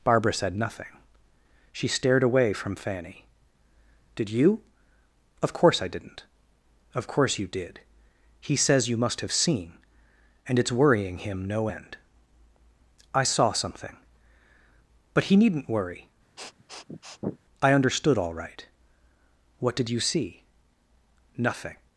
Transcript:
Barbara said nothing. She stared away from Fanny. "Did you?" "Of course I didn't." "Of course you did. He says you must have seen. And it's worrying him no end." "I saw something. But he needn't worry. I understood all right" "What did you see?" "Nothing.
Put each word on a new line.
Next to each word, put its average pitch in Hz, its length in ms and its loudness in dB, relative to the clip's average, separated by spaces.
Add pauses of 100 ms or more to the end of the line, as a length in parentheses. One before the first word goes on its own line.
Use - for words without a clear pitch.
Barbara 113 300 4
said 92 220 -4
nothing. 107 320 -8 (840)
She - 160 -6
stared 127 360 4
away 120 300 4
from 98 220 -6
Fanny. 92 500 -10 (920)
"Did 110 140 -4
you?" 147 340 2 (800)
"Of - 120 -2
course - 280 4
I 95 60 -6
didn't." - 380 -14 (720)
"Of 127 120 -6
course 135 300 0
you 98 100 -6
did. 90 340 -10 (580)
He - 160 -2
says 127 340 2
you 117 80 0
must 117 240 -2
have 101 100 -6
seen. 92 460 -2 (720)
And 123 100 2
it's 123 140 0
worrying 110 480 2
him 95 260 -6
no 107 220 -4
end." - 320 -10 (1160)
"I 131 120 0
saw 120 260 2
something. - 460 -8 (1160)
But - 120 2
he 196 120 6
needn't 196 320 2
worry. 95 400 -4 (1500)
I 139 120 4
understood 135 440 4
all 85 180 -4
right" - 320 -14 (920)
"What 123 180 -2
did 117 120 -2
you 120 120 -2
see?" - 420 -4 (920)
"Nothing. - 400 -4 (200)